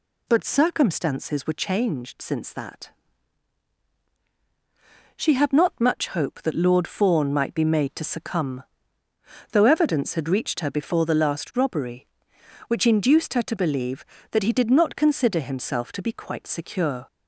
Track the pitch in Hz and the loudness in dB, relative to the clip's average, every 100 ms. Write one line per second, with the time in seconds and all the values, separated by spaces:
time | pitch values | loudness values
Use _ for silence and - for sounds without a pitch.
0 | _ _ _ 226 - - 330 - 233 - | _ _ _ 0 2 2 2 4 2 2
1 | 156 135 - 143 - 151 - 185 240 135 | -4 -4 -4 -4 -4 -6 -2 -2 0 -4
2 | 123 - - 131 - - 113 - - _ | -8 -16 -6 -6 -6 -10 -12 -14 -20 _
3 | _ _ _ _ _ _ _ _ _ _ | _ _ _ _ _ _ _ _ _ _
4 | _ _ _ _ _ _ _ _ _ - | _ _ _ _ _ _ _ _ _ -20
5 | _ - - 254 285 277 359 _ 233 - | _ -4 0 2 4 4 4 _ -2 -2
6 | - 180 143 - 165 151 180 180 175 - | -6 -2 -4 -2 -4 0 2 2 0 0
7 | 202 165 143 143 139 - 156 156 139 - | 2 2 2 0 -2 0 0 2 0 -4
8 | 151 165 - 175 139 127 - _ _ _ | -10 -10 -6 -4 -4 -6 -14 _ _ _
9 | _ _ _ - - 214 214 311 240 151 | _ _ _ -20 -2 4 4 4 2 0
10 | 139 - 151 202 - - 147 147 - 170 | -2 -4 0 -2 -2 -6 -4 -4 -2 0
11 | 165 156 151 143 - 247 262 160 123 120 | 2 2 2 -2 -4 -2 -2 -2 -6 -10
12 | _ _ _ _ - - - 226 240 214 | _ _ _ _ -20 -20 -6 0 2 4
13 | 240 311 - 254 226 208 175 139 123 135 | 4 2 2 -4 -4 -2 -2 0 -4 -6
14 | - - _ 214 196 233 220 269 330 - | -12 -20 _ -2 0 0 4 4 2 2
15 | 302 - 233 175 127 131 - 127 120 - | 0 2 0 0 -4 -8 -4 -4 -4 -6
16 | 180 - - 123 - - - - 160 127 | -6 -8 -10 -10 -8 -12 -8 -2 -2 -2
17 | 127 _ | -12 _